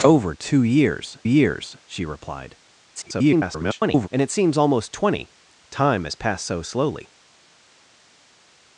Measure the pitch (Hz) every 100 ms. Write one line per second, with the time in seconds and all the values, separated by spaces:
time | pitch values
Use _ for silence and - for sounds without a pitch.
0 | 139 156 92 76 - 143 117 135 123 73
1 | - - 110 143 110 57 - - _ -
2 | 80 73 - 69 65 - _ _ _ -
3 | - - 147 120 92 80 85 - 208 143
4 | - 127 135 - 180 151 147 127 - -
5 | 202 117 - _ _ _ _ - 139 107
6 | 78 - 113 95 - 87 82 120 147 78
7 | - _ _ _ _ _ _ _ _ _
8 | _ _ _ _ _ _ _